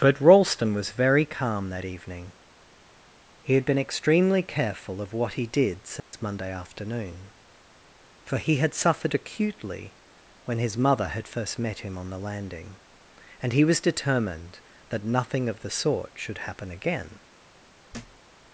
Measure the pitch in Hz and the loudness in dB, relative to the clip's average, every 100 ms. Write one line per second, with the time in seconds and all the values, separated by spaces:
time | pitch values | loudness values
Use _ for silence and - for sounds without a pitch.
0 | 135 139 143 196 190 - 110 104 98 - | 4 6 10 10 8 0 0 0 -2 0
1 | 127 143 151 - 123 104 95 92 92 90 | 4 4 2 -2 -2 -2 -4 -6 -8 -10
2 | - 87 90 - - - - - - - | -10 -12 -12 -18 -20 -20 -20 -20 -20 -20
3 | - - - - - 135 131 139 131 - | -20 -20 -20 -14 2 2 4 0 0 -2
4 | - 165 185 190 180 156 113 95 - 95 | 4 4 6 2 0 -2 -2 -4 -8 -8
5 | 101 113 117 - 113 143 117 90 - - | -6 -2 -2 -2 -2 2 2 0 -10 -14
6 | - - 104 101 95 92 90 - 104 120 | -14 -8 -6 -4 -6 -8 -10 -10 -6 -6
7 | 95 87 101 - - - - - - - | -6 -10 -16 -20 -20 -20 -20 -20 -20 -20
8 | - - - 120 - 143 151 - 180 156 | -20 -20 -4 -2 2 2 2 2 2 2
9 | 151 - - - 208 - 101 92 98 - | 0 -2 -4 -2 -2 -2 -10 -8 -12 -18
10 | - - - - - 117 117 104 135 123 | -20 -20 -20 -14 -4 -2 0 2 2 2
11 | 90 92 - 120 104 - 117 104 104 92 | 0 -4 -6 -6 -6 -4 -4 -4 -8 -8
12 | 92 92 101 104 98 85 87 92 - - | -8 -8 -6 -6 -8 -10 -12 -18 -20 -20
13 | - - - - 127 127 156 170 175 - | -20 -20 -20 -6 0 4 4 4 2 0
14 | 143 131 104 82 87 - - - - 113 | 0 2 0 -4 -12 -18 -20 -20 -6 -4
15 | 107 127 120 135 120 107 104 - 156 110 | 0 0 0 -2 -2 -4 -6 -2 0 0
16 | - - - 104 - 92 95 87 165 156 | -4 -10 -10 -8 -10 -10 -12 -6 -4 -4
17 | 80 92 - - - - - - - - | -8 -16 -20 -20 -20 -20 -20 -20 -16 -16
18 | - - - - - | -16 -20 -20 -20 -20